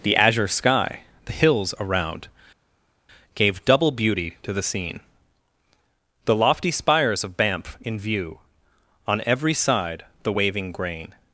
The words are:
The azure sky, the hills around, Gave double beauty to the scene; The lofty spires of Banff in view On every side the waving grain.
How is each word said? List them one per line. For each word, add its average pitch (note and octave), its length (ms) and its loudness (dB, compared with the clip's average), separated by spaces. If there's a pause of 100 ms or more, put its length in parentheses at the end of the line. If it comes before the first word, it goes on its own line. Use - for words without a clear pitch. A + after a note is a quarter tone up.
The G#2 120 2
azure A2+ 320 4
sky, - 540 0 (240)
the - 80 -8
hills A#2+ 460 2
around, F#2 480 -4 (1080)
Gave G2+ 300 0
double C#3+ 260 4
beauty G#2+ 520 -2
to G2+ 100 -6
the G2 100 -2
scene; F2 380 -6 (1200)
The A2+ 100 4
lofty C3+ 360 2
spires D3+ 520 0
of F#2 140 -10
Banff G2 440 -2
in A2 180 -6
view G2 400 -4 (680)
On G#2+ 180 0
every C3+ 280 2
side F#2 520 -2 (180)
the G#2+ 100 -2
waving G2 400 -2
grain. E2+ 440 -8 (180)